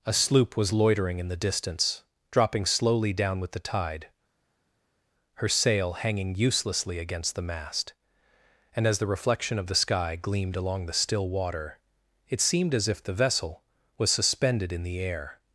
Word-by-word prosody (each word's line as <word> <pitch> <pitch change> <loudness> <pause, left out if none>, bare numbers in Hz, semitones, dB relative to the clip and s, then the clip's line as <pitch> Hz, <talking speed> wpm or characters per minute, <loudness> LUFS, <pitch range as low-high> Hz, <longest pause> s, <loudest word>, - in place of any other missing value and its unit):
A 110 - -3
sloop 125 +1 +5
was 110 -1 +1
loitering 105 -5 +3
in 90 - -6
the 90 0 -6
distance, 95 +2 0 0.3
dropping 105 -4 +2
slowly 110 +2 +3
down 95 -1 -1
with 90 -1 -7
the - - -7
tide, 80 -1 -5 1.3
her - - -2
sail 95 -4 +3
hanging 95 -2 -3
uselessly 105 -6 +1
against 85 0 -4
the - - -5
mast; 85 -4 -5 0.8
and 115 - 0
as 110 -3 +3
the 110 - -1
reflection 115 +3 -1
of 100 -3 -4
the 95 -1 +4
sky 85 -3 0
gleamed 95 0 -4
along 95 -1 -4
the 85 - -9
still 100 +1 +1
water, 90 -5 -5 0.5
it - - -2
seemed 175 -4 +3
as 110 -2 +1
if 105 - -2
the 100 - -6
vessel 130 +4 0 0.3
was - - +3
suspended 115 -10 +2
in 85 0 -6
the 90 +1 -6
air. 90 -6 -6
95 Hz, 165 wpm, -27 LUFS, 90-110 Hz, 1.3 s, sloop